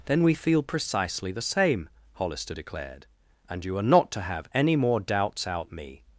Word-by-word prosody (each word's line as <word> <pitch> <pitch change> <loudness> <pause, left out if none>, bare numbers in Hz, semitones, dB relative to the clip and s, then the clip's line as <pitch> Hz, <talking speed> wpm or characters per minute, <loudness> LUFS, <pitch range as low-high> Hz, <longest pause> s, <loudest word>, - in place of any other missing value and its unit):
"Then 145 +4 +2
we 165 -1 +6
feel 160 -1 +2
precisely 95 - -3
the 115 - -8
same," 130 - +1 0.2
Hollister - - -5
declared. 70 -1 -11 0.4
"And 90 0 -8
you 95 +1 -5
are 100 - -2
not 170 +11 +6
to 105 - -5
have 90 -4 -7
any 150 +5 +4
more 120 -5 +2
doubts 100 +1 -2
out 85 -3 -6
me. 70 -6 -14
100 Hz, 185 wpm, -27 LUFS, 90-150 Hz, 0.4 s, we